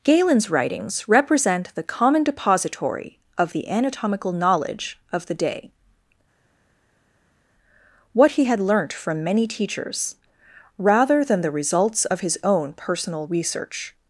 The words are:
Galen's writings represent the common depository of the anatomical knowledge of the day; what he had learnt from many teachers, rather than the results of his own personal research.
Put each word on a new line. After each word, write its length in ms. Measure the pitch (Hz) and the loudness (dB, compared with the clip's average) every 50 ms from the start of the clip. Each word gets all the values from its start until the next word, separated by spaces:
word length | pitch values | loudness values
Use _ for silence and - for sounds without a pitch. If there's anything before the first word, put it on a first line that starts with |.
| _ | _
Galen's 460 | - 302 339 370 370 294 226 208 190 | 6 4 6 6 4 4 2 2 2
writings 580 | 160 139 123 - 180 - 98 - - - - | 0 0 0 0 -4 -6 -8 -8 -8 -10 0
represent 600 | - 214 262 285 - 311 277 - 202 180 180 180 - _ | 4 4 4 4 4 0 2 2 0 0 -2 -4 -8 _
the 80 | - 160 | -10 -10
common 400 | - - - 233 262 302 320 302 | -8 -2 2 2 4 4 4 2
depository 960 | 294 285 - - 214 190 185 - - - - 156 131 - - - - _ _ _ _ _ | 0 -4 -2 2 2 2 2 2 -4 -6 -4 -4 -4 -4 -6 -10 -14 _ _ _ _ _
of 160 | - 175 170 | -2 -2 0
the 160 | - 156 - | -2 -6 -6
anatomical 640 | - 180 220 254 269 269 - - 202 202 196 - 190 | -2 -2 0 0 -2 -2 -4 -4 -4 -4 -2 -4 -4
knowledge 680 | 175 170 175 180 185 160 - - - - - - - _ _ _ | -2 0 2 2 2 2 0 -4 -8 -8 -10 -12 -12 _ _ _
of 160 | - 175 - | -6 -6 -4
the 80 | - 175 | -6 -4
day; 380 | 165 170 143 - - - - _ _ _ _ _ _ _ _ _ _ _ _ _ _ _ _ _ _ _ _ _ _ _ _ _ _ _ _ _ _ _ _ _ _ _ _ _ _ _ _ _ _ _ _ _ _ _ _ | -2 -2 -4 -4 -6 -14 -18 _ _ _ _ _ _ _ _ _ _ _ _ _ _ _ _ _ _ _ _ _ _ _ _ _ _ _ _ _ _ _ _ _ _ _ _ _ _ _ _ _ _ _ _ _ _ _ _
what 200 | _ 220 277 302 | _ 4 4 6
he 120 | - - 277 | 6 2 2
had 160 | 240 240 202 | 2 2 0
learnt 320 | 196 190 214 208 165 120 | 2 2 2 0 0 -2
from 320 | - - - 180 160 156 156 | -8 -8 -6 -4 -4 -2 -2
many 240 | 165 196 220 226 220 | 0 0 0 0 -2
teachers, 680 | - - 208 - - - - - - - - - - _ _ _ _ _ _ - - - - _ _ - | -2 -4 -4 -4 -4 -8 -8 -8 -8 -8 -8 -8 -10 _ _ _ _ _ _ -20 -20 -20 -20 _ _ 0
rather 460 | 185 202 208 226 262 262 294 294 285 | 2 4 4 4 4 4 4 2 4
than 160 | 277 220 180 | 2 0 0
the 100 | 165 156 | 0 -2
results 540 | 143 147 147 - 185 175 196 226 220 - - | -2 -2 -4 0 2 2 2 2 0 -4 -2
of 160 | - 190 180 | -2 -4 -2
his 180 | - 170 - - - | -2 -4 -4 -2 0
own 300 | 196 202 175 151 143 165 | 2 2 2 0 -4 -10
personal 520 | - - - 180 170 - 190 165 156 151 | -10 -6 -6 -4 -4 -4 -6 -6 -6 -4
research. 680 | 151 170 170 165 - - - - _ - - - - _ _ _ | -2 -2 -2 -2 -4 -6 -6 -8 _ -10 -12 -12 -14 _ _ _